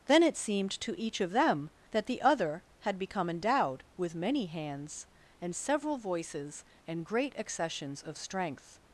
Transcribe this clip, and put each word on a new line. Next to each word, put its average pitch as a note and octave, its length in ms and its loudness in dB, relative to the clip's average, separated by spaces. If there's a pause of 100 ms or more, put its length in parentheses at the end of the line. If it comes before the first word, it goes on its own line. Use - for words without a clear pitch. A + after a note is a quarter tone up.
Then D#4 180 10
it D#4 140 4
seemed G3 340 0 (100)
to G#3 180 -4
each A3 220 -2
of F3 100 0
them F3+ 380 4 (220)
that G#3+ 160 0
the B3 140 -2
other F#3+ 420 4 (160)
had G3+ 180 -2
become F#3 320 -2
endowed E3+ 540 0 (140)
with F3 180 -2
many G3+ 320 0
hands D3+ 580 -8 (340)
and F3 160 -6
several D4 420 -2
voices E3+ 680 -6 (240)
and E3 180 -4
great A#3 340 -2
accessions D#3+ 640 -6
of D#3 160 -12
strength. - 640 -6 (140)